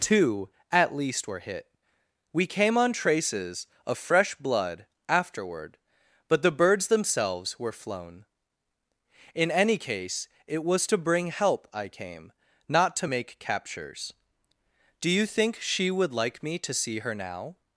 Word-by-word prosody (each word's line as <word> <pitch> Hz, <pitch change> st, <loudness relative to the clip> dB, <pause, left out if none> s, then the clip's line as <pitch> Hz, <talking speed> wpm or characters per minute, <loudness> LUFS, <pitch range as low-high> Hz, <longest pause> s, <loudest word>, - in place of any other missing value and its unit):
Two 105 Hz, -, +3 dB, 0.2 s
at 175 Hz, -3 st, +5 dB
least 140 Hz, -3 st, -3 dB
were -, -, -7 dB
hit. -, -, -10 dB, 0.7 s
We 170 Hz, +4 st, +3 dB
came 210 Hz, +6 st, +3 dB
on 245 Hz, 0 st, +5 dB
traces 155 Hz, -, -1 dB, 0.2 s
of -, -, -2 dB
fresh -, -, +4 dB
blood -, -, -2 dB, 0.2 s
afterward, 95 Hz, -, -2 dB, 0.5 s
but 160 Hz, -2 st, +3 dB
the 180 Hz, -, +5 dB
birds 185 Hz, +5 st, +4 dB
themselves 95 Hz, -, +1 dB
were 115 Hz, -2 st, -5 dB
flown. 90 Hz, -3 st, -12 dB, 1.1 s
In 165 Hz, 0 st, +2 dB
any 205 Hz, +5 st, +4 dB
case, 90 Hz, -, -5 dB, 0.2 s
it 160 Hz, +1 st, -4 dB
was 180 Hz, 0 st, +2 dB
to 215 Hz, -, +2 dB
bring 170 Hz, +1 st, +1 dB
help 195 Hz, +3 st, 0 dB
I 105 Hz, -2 st, -7 dB
came, 85 Hz, -3 st, -14 dB, 0.4 s
not -, -, +4 dB
to -, -, 0 dB
make 125 Hz, -2 st, -4 dB
captures. -, -, -6 dB, 0.9 s
Do 170 Hz, -, +1 dB
you 205 Hz, +4 st, +4 dB
think 220 Hz, +2 st, 0 dB
she 185 Hz, -2 st, +1 dB
would 185 Hz, -7 st, 0 dB
like 115 Hz, +1 st, -2 dB
me 155 Hz, +3 st, -4 dB
to 135 Hz, -, -5 dB
see 115 Hz, -2 st, -1 dB
her 115 Hz, 0 st, -4 dB
now?" 95 Hz, -, -10 dB
160 Hz, 150 wpm, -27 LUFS, -, 1.1 s, at